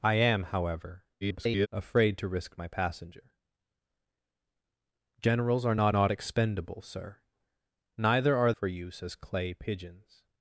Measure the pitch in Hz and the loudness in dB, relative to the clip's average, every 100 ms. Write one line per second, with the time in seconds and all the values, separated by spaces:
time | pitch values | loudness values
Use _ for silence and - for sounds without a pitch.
0 | 110 110 120 107 90 95 87 82 87 87 | 4 4 4 2 0 -2 -2 -4 -10 -16
1 | _ _ 98 98 117 104 101 101 - 120 | _ _ -6 -4 -2 0 0 -2 0 4
2 | 107 98 98 90 - - 85 - 90 - | 4 2 -4 -4 -6 -12 -8 -4 -4 -4
3 | 85 - _ _ _ _ _ _ _ _ | -16 -18 _ _ _ _ _ _ _ _
4 | _ _ _ _ _ _ _ _ _ _ | _ _ _ _ _ _ _ _ _ _
5 | _ _ 117 117 120 123 120 110 107 101 | _ _ 2 2 2 2 2 4 4 4
6 | 98 101 - - 113 98 90 98 - 92 | 2 0 -2 0 0 -2 -6 -12 -12 -12
7 | 92 101 _ _ _ _ _ _ _ - | -12 -16 _ _ _ _ _ _ _ -2
8 | 110 123 139 131 120 113 98 90 87 - | 2 4 4 4 2 2 -2 -4 -10 -10
9 | 90 - - 95 90 87 - 98 87 90 | -12 -12 -6 -4 -4 -6 -6 -6 -8 -18
10 | _ _ _ _ | _ _ _ _